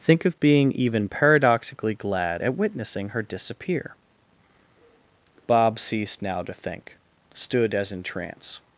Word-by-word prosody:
Think 165 Hz, +4 st, +5 dB
of 180 Hz, -3 st, 0 dB
being 145 Hz, -2 st, +5 dB
even 115 Hz, -5 st, 0 dB
paradoxically 130 Hz, -3 st, +3 dB
glad 90 Hz, -5 st, -3 dB
at 125 Hz, +2 st, -1 dB
witnessing 110 Hz, -, -3 dB
her 115 Hz, +1 st, -4 dB
disappear! 105 Hz, -3 st, -5 dB, 1.5 s
Bob 115 Hz, -1 st, +4 dB
ceased 105 Hz, -3 st, -1 dB
now 90 Hz, -3 st, -4 dB
to -, -, -10 dB
think; -, -, -12 dB, 0.4 s
stood 115 Hz, -4 st, 0 dB
as 100 Hz, 0 st, -1 dB
in 90 Hz, -2 st, -10 dB
trance. -, -, -7 dB
115 Hz, 130 wpm, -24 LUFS, 100-135 Hz, 1.5 s, Think